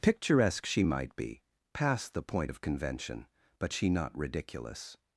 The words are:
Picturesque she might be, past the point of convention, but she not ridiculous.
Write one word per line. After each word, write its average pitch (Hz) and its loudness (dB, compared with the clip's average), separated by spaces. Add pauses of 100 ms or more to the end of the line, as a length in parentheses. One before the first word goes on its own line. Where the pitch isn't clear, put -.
Picturesque - 4
she - 2
might 67 0
be, 57 -8 (300)
past 139 -2
the 76 -2
point 76 -2
of 67 -10
convention, 65 -4 (320)
but 90 -2
she - 2
not 85 0
ridiculous. 67 -6 (200)